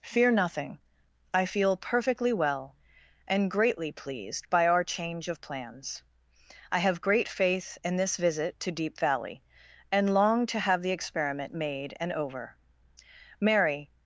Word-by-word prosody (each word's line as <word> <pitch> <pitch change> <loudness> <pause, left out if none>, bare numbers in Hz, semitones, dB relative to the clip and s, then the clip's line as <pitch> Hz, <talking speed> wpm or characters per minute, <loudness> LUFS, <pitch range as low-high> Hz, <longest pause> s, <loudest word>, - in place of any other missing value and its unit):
Fear 240 +1 +4
nothing, 185 -7 0 0.5
I 185 0 +3
feel 195 0 +2
perfectly 245 +3 +1
well, 140 -7 -1 0.5
and 195 0 +1
greatly 195 -7 +1
pleased 130 -9 -8
by 175 -1 +5
our 175 +1 +5
change 170 -2 -5
of 170 -3 -5
plans. 130 - -9 0.7
I 180 - +3
have 180 -1 +1
great 205 +4 +4
faith 185 -1 0
in 180 +1 -1
this 190 0 +1
visit 175 -2 -1
to 185 - -2
Deep 160 -2 -5
Valley, - - -1 0.5
and 200 0 +3
long 215 +5 +4
to 225 -1 -2
have 190 -4 +2
the 185 +1 -1
experiment 145 -6 -3
made 140 -4 -5
and 170 +1 -3
over." 130 -5 -6 0.8
Mary 190 -9 +3
180 Hz, 145 wpm, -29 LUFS, 150-200 Hz, 0.8 s, by